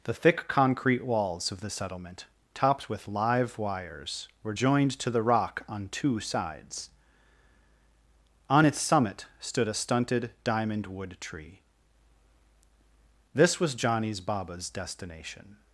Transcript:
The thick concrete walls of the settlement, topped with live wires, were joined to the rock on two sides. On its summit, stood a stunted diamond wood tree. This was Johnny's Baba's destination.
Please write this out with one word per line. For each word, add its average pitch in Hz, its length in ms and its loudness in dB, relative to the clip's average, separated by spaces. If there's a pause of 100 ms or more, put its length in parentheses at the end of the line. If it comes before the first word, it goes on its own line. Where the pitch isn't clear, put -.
The 117 80 -4
thick - 340 2
concrete 131 560 2
walls 104 480 -2
of 95 80 -10
the 104 100 -10
settlement, 92 560 -10 (280)
topped - 340 0
with 107 200 -8
live 113 500 0
wires, 92 720 -8 (140)
were 107 120 -6
joined 135 480 4
to - 100 -2
the 113 140 0
rock 110 440 2
on 101 240 -8
two 123 280 0
sides. 78 720 -8 (1600)
On 151 180 10
its 143 160 4
summit, 120 440 2 (140)
stood 113 300 0
a 107 40 -2
stunted 120 580 0 (120)
diamond 110 440 0
wood 95 340 -10
tree. 82 400 -14 (1700)
This 165 280 4
was 160 120 0
Johnny's 113 460 0
Baba's 90 500 -6
destination. 90 880 -12 (160)